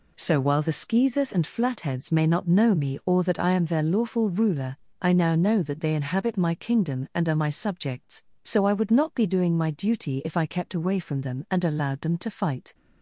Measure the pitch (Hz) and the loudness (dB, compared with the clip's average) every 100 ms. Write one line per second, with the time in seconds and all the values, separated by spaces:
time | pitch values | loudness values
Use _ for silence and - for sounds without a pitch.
0 | _ - - 151 135 143 151 - - 233 | _ -6 0 2 2 0 0 -2 0 2
1 | 262 277 277 185 156 - 247 240 147 127 | 2 0 0 0 -2 -2 -2 -2 -4 -4
2 | - 160 160 170 175 180 233 180 139 135 | 0 2 2 2 2 4 4 2 0 -4
3 | - 180 180 175 180 185 165 160 156 196 | 0 0 0 0 0 0 0 0 2 0
4 | 233 233 214 180 220 147 131 139 - - | 0 -2 -2 0 0 0 -4 -8 -18 -4
5 | 180 180 165 165 190 220 143 147 156 156 | 2 4 4 2 2 2 0 -2 -2 -2
6 | 143 185 233 208 170 170 - 233 156 131 | -2 -2 -2 0 -2 -2 0 0 0 -4
7 | 131 175 165 156 151 143 214 175 139 123 | -4 -2 0 2 0 -2 -4 -4 -6 -6
8 | _ - _ - - 214 196 202 220 233 | _ -14 _ -10 0 2 2 0 2 2
9 | 320 - 202 185 180 170 160 151 202 233 | 2 0 0 2 2 2 0 -2 -2 -2
10 | - 135 160 170 156 180 - 175 170 196 | -2 -4 -2 -2 -2 -4 -4 -4 -2 -2
11 | - 139 135 127 - 185 170 151 139 135 | -2 -4 -4 -6 -2 -2 0 -2 -2 -2
12 | 165 170 220 - 170 127 - _ _ _ | -2 -2 -4 -4 -4 -4 -10 _ _ _